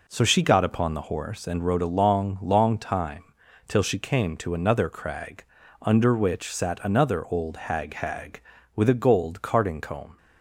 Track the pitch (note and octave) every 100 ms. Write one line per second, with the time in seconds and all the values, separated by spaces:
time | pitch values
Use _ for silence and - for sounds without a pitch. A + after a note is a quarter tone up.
0 | _ - A#2 - - F#2+ F2 - E2+ D#2
1 | - D#2+ D#2 - - F2 F2 F2+ F2 F2+
2 | G2+ G2 G2+ F#2+ F#2 G2+ A2+ G#2+ - F#2+
3 | D#2 C#2+ _ _ _ - - F#2 - G2
4 | - C3+ F#2 D#2+ F2+ E2+ F#2 A#2 E2 -
5 | - C#2+ - - _ _ - _ - A2
6 | A#2+ A#2 G2 E2+ - - F2+ E2+ G2+ G#2
7 | D3 F2 - F2 D#2+ - - D#2+ D2 -
8 | D#2 - D2 - - - _ - A2 B2
9 | C3 G#2 E2 F#2 - A#2 G2 D#2 - C#2+
10 | D2 - _ _